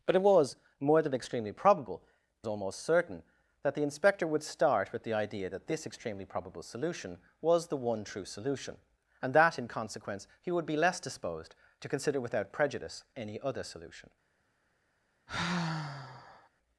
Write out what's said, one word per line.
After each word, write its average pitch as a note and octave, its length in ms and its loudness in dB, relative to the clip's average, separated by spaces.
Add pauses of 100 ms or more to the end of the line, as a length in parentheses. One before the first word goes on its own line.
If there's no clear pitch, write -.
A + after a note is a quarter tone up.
But E3 100 4
it F#3 60 6
was F#3+ 340 8 (240)
more D3+ 220 6
than D3+ 120 0
extremely A#2 380 -4
probable, C3+ 500 4 (420)
it - 40 -6
almost G#2 380 -6
certain D#3+ 380 2 (400)
that C#3+ 120 0
the D3+ 80 0
Inspector F3+ 440 2
would D3+ 160 0
start B2 500 2
with A2+ 100 -6
the A2+ 120 -2
idea G#2 340 -2
that F#2 180 -10
this D#3 200 -6
extremely G2+ 380 -10
probable F2+ 380 -10
solution A#2 560 -8 (220)
was E3 280 2
the D3+ 80 -4
one A#2 280 -2
true G2 200 -10
solution, B2 520 -6 (460)
and C3 100 -2
that, D#3+ 260 6
in A#2+ 80 -8
consequence, A2 600 -8 (140)
he F3 100 -8
would E3+ 160 -2
be D#3 100 -2
less F3 240 2
disposed E2 540 -8 (260)
to B2 80 -12
consider C#3 320 0
without A#2 320 -2
prejudice B2 520 -4 (120)
any G#2+ 240 -10
other B2 220 -4
solution. - 480 -16 (2750)